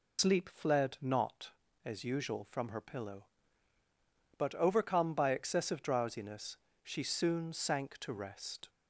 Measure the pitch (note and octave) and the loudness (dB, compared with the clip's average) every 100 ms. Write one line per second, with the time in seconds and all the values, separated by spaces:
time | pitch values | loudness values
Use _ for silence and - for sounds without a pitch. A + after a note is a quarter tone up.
0 | _ - F#3+ F#3+ - - D#3 D3 C3+ - | _ 0 4 4 2 -4 4 4 4 0
1 | C3 C3 A2 _ - _ _ _ - G#2 | 0 2 2 _ -18 _ _ _ -8 -6
2 | A#2+ C3+ C3 G#2+ G#2 - A#2 G#2+ - C3+ | -2 -2 -2 -4 -4 -4 -4 -6 -8 -8
3 | G#2 G2 F#2+ _ _ _ _ _ _ _ | -8 -10 -16 _ _ _ _ _ _ _
4 | _ _ _ _ C#3 - E3 G#3 - F3+ | _ _ _ _ -2 2 4 4 2 2
5 | E3 D#3 C#3 C3 - F3 - D#3 - B2 | 2 2 2 2 0 -2 0 -4 0 2
6 | A#2 A#2 G2+ G#2 - - _ _ - - | 0 -4 -8 -10 -12 -14 _ _ -8 -6
7 | C3 - E3+ E3+ E3 D#3+ - C#3+ C#3 - | -4 0 2 2 -4 -6 -2 0 -2 -10
8 | - G#2 G2 F#2 - - - _ | -8 -6 -6 -8 -12 -12 -16 _